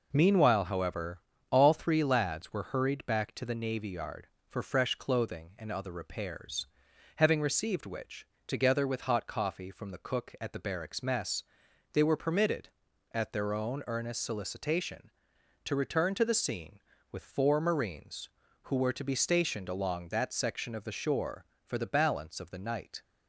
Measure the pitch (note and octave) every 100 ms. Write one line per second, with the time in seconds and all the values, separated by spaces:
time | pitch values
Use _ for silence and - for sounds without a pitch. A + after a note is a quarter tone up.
0 | _ C#3 F3+ G3 C#3 G#2+ F2+ F#2+ F2+ E2+
1 | E2 F2 _ _ _ C3 C#3+ D#3+ - D#3+
2 | C#3+ B2+ F#2 D#2 - G#2 - C3 C3 C#3
3 | - A2 G#2+ - A#2+ A#2 A2+ A2+ G2+ F2
4 | D#2 - - _ _ C3 - C3+ B2+ -
5 | - B2+ A2+ E2 E2 G2 A2 F#2+ F#2+ F2
6 | E2 - G2 E2 - - - _ _ _
7 | - - D#3 D#3 D3 - A3+ F#3+ G2+ F2
8 | - - - _ - A#2 B2+ C3 C#3 C3
9 | - A#2+ - - G2+ - F#2 - G2+ F#2
10 | - B2 - - A2+ - G2+ F#2 D#2+ -
11 | B2+ B2 F#2+ - - _ _ _ _ D3+
12 | D3+ D#3 - F3 G#3+ F#2+ - _ _ _
13 | _ A#2 A2+ G#2+ G#2 G#2+ A2 C#3 - A#2
14 | A#2 A#2 - G#2+ G2 - D3 E3+ - -
15 | - _ _ _ _ _ - C#3 C3+ E3
16 | F3+ G3 A3 A3 - G2 D#2+ G#2 _ _
17 | _ - - - C#3 D3+ E3 D#3+ G#2+ D#2
18 | - - - _ _ _ - C3 B2+ -
19 | C3+ C3+ - F3 E3+ G#2 F#2 F#2+ F#2+ F2+
20 | F2 G#2+ B2+ - A#2+ - - A2+ G#2 -
21 | D#3 C3 D#2 - - _ _ A#2+ F#2 C#3+
22 | D#3 F2 D#2+ - F2+ F#2 G#2 A2+ - -
23 | _ _